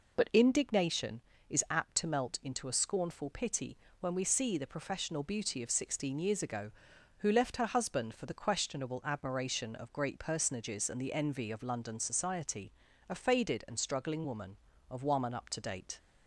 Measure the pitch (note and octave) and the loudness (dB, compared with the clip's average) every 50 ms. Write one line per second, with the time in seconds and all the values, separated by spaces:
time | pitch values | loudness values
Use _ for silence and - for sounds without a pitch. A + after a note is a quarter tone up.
0 | _ _ _ - - - - G#3+ A#3+ B3+ B3 D4 C#4 - - G3+ F3 E3 - - | _ _ _ 2 2 8 8 8 8 8 6 4 2 4 4 4 4 4 0 -2
1 | - G#2+ A2 A2+ - - - - - - - D3 - - D#3 D#3+ - _ - - | -4 -4 -8 -10 -14 -20 -20 -20 -12 0 0 0 2 2 0 -2 -2 _ -4 -4
2 | - E3 D#3 C#3 B2+ A#2 - - - C3+ B2+ - - C3+ A#2+ - - - - F#3+ | -2 0 0 0 0 0 -4 -6 -6 -6 -6 -4 -4 -2 0 0 0 2 2 0
3 | F3 E3+ - - D3 C#3+ - - B3+ A3 - - - - - - - - - - | 0 0 -2 -4 -6 -6 -4 -4 -2 -2 -2 -2 -4 -6 -8 -14 -20 -20 -12 -4
4 | - F3+ F3+ F#3 F#3+ - - - C4 B3 F#3+ D3 C3+ - - E3 - - F#3+ E3+ | -2 0 0 0 2 2 2 2 2 2 0 0 -2 -4 -8 -10 -6 -6 -4 -4
5 | - - E3 D3 C#3+ - G3+ G#3+ G#3 - - C3 A#2 - - - B2+ - - - | -4 -4 -2 -4 -2 -2 -2 -2 -2 -2 -2 -4 -2 0 -2 -2 -2 -2 -4 -4
6 | - C3+ C3+ D3 E3+ G3+ G#3 F#3 E3 B2+ A2 G#2 G2+ G#2+ - - - - - - | -2 -2 -2 0 0 0 0 0 -2 -4 -4 -6 -6 -8 -12 -16 -20 -20 -20 -20
7 | - - - - - G#3 G#3+ A#3 B3+ - - - A#3+ G3+ - B3 A3+ - - C3+ | -20 -20 -10 0 2 6 6 6 4 4 0 -2 -2 2 2 2 2 2 0 -2
8 | A#2 A2+ A2+ - - A#2+ - - - - - - - - - C#3+ C3+ B2 B2+ B2 | -2 -2 -8 -10 -10 -10 -10 -2 0 0 2 2 0 -2 -4 -6 -4 -4 -4 -4
9 | - C#3+ D3 C#3+ - C3 C3 C3 C3 B2+ - - A#2+ A2 A2 - C3+ - - D3 | -2 -2 -4 -2 -2 -2 0 0 0 0 -2 -2 -4 -6 -8 -10 -12 -8 -2 -2
10 | C#3+ C3+ - - - - D#3+ D#3+ - - C3+ A#2 G#2 - G#2 G#2 - - - B2+ | -2 -2 -2 -4 -4 -2 0 0 0 0 0 -2 -4 -6 -4 -2 -2 -2 -2 -2
11 | C3 C3+ - D3+ D3 D3+ C3+ C3+ A#2 G#2 A2 A2 C3 B2 B2 A#2+ A#2 A#2 A2+ A2 | -2 -2 0 0 0 0 0 -2 -2 -4 -4 -4 -2 -4 -2 -2 -4 -6 -4 -4
12 | - - A#2+ - - F3+ F#3 F3 D3 - - G#2+ F#2+ - - - - - - _ | -4 -2 0 0 0 0 -2 -2 -4 -4 -6 -6 -8 -10 -16 -20 -20 -20 -20 _
13 | - - F#3 - - B3+ B3+ B3+ A#3 - C3 G#2 - - A2+ - - - C#3+ C3 | -10 -10 -10 0 4 4 4 4 4 2 0 -2 -2 -6 -4 -6 -2 -2 -2 -2
14 | - D#3+ D#3 D#3 D#3+ C#3+ A#2 G#2+ G2 F#2+ G2+ - - - - - - - B2+ B2 | 0 -2 -2 -2 -2 -4 -4 -4 -8 -10 -12 -18 -20 -20 -20 -20 -14 -10 -10 -2
15 | C3 D3 C#3+ C3+ B2+ A#2+ B2 A2+ - - - A#2+ - A2+ G2 F#2 - - - - | 2 2 4 4 2 0 -2 -6 -6 -6 -8 -6 -4 -6 -6 -6 -8 -12 -14 -14
16 | _ - _ - - | _ -20 _ -20 -20